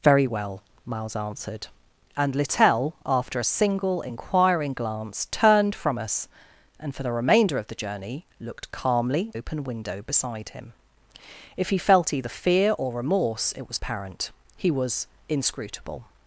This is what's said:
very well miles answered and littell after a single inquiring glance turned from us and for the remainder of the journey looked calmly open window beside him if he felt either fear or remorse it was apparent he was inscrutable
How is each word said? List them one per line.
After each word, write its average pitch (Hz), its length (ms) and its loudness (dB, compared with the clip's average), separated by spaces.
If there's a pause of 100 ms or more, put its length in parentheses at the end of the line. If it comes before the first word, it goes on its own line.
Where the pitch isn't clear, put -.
very 143 220 8
well 104 380 -4 (200)
miles 110 320 -6
answered 107 520 -6 (500)
and 143 160 0
littell 143 640 2 (100)
after 127 340 0
a - 140 -2
single 196 480 0
inquiring 180 720 0
glance 110 560 -6
turned 208 460 6
from 131 240 -2
us - 280 -6 (520)
and 147 160 -6
for - 80 -8
the 127 80 -2
remainder 147 480 4
of 107 80 -6
the - 80 -8
journey 104 500 -8 (140)
looked - 320 -10
calmly 127 600 0
open 139 320 -6
window 110 400 -8
beside 113 460 -4
him 120 240 -14 (840)
if 180 120 0
he 190 100 2
felt 185 340 6
either 127 160 -4
fear 190 480 2
or 131 140 -4
remorse 120 640 -2
it 127 120 -10
was - 120 -8
apparent 98 560 -6 (240)
he 175 160 0
was 127 340 -2 (220)
inscrutable 123 840 -4 (160)